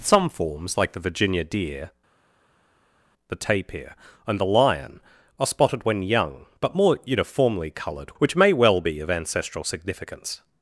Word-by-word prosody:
Some 195 -5 +5
forms 85 - -5
like 95 - +1
the - - -9
Virginia 90 0 0
deer, 80 -5 -6 1.4
the - - -7
tapir, 100 -4 -3 0.3
and 105 -3 -2
the 95 - +1
lion 95 - +2 0.4
are - - 0
spotted - - +2
when 105 -3 0
young 95 - 0 0.2
but - - -1
more 195 +2 +4
uniformly 125 - 0
colored 70 -1 -10
which 145 +3 +2
may 195 +1 +8
well 110 - +5
be 80 -2 -3
of 75 - -9
ancestral 85 -3 -3
significance. - - -7
95 Hz, 145 wpm, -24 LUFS, 80-115 Hz, 1.4 s, may